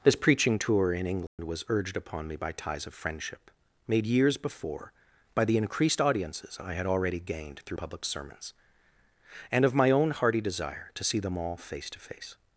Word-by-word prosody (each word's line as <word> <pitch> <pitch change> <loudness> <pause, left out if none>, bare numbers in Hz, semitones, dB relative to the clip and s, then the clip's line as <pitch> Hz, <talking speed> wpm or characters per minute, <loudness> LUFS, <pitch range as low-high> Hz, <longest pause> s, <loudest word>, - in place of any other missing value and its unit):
This - - +8
preaching 130 -7 +5
tour 100 -3 +3
in 90 +1 -2
England 90 -2 -5
was 85 0 -5
urged 100 -4 0
upon 80 -2 -6
me 80 - -7
by 75 - -5
ties - - -6
of - - -13
friendship, 80 -1 -7 0.4
made 110 -1 +2
years 130 +4 +5
before, - - -8 0.4
by 115 - +4
the 110 +1 +4
increased 155 +9 +2
audiences 95 - 0
I 90 - -7
had 90 +2 -3
already 95 -1 +1
gained 75 -5 -9
through - - -8
public - - -8
sermons, 70 -1 -6 1.0
and 125 +2 +5
of 135 -1 +4
my 130 -1 +7
own 150 +4 +5
hearty 115 -5 +3
desire 100 -4 -5
to - - -7
see 110 - +2
them 95 -3 -3
all 85 0 -4
face - - -9
to - - -12
face. - - -13
95 Hz, 190 wpm, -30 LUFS, 85-120 Hz, 1.0 s, This